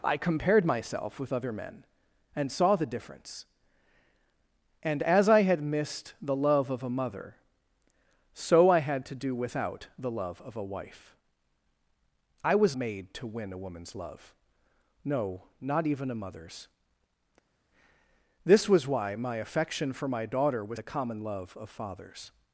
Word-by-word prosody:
I - - +2
compared 180 +6 +4
myself 110 -6 -3
with 135 -1 -6
other 125 0 -2
men, 105 - -11 0.5
and 145 -3 -2
saw 180 +8 +5
the 165 -6 -1
difference; 120 -6 -11 1.4
and 155 -1 -1
as 195 +6 +6
I 215 -1 +9
had 180 -5 +3
missed 150 0 -4
the 135 - -2
love 140 -1 +3
of 130 -2 -4
a 130 - -6
mother, 125 -5 -5 1.0
so 170 +2 +7
I 175 -2 +8
had 140 -3 -3
to 140 - -10
do 130 0 -4
without 120 0 -5
the 125 -1 -4
love 90 -7 -7
of - - -15
a - - -6
wife. 100 -1 -12 1.3
I - - +4
was 205 -7 +5
made 100 -7 -6
to 120 - -9
win 110 -4 -9
a 90 - -10
woman's 85 -2 -12
love - - -13 0.7
no, 100 -10 -3 0.2
not 145 +5 -1
even 140 -3 -2
a - - -5
mother's. 95 -6 -12 1.8
This 200 +3 +7
was 175 -8 +5
why 100 -7 -1
my 120 +1 -5
affection 155 +5 -2
for 140 +2 -6
my 115 -3 -3
daughter 130 -2 0
was 110 +1 -9
the 110 - -10
common 115 -7 -5
love 100 -4 -8
of - - -13
fathers. - - -12
130 Hz, 155 wpm, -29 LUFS, 110-150 Hz, 1.8 s, I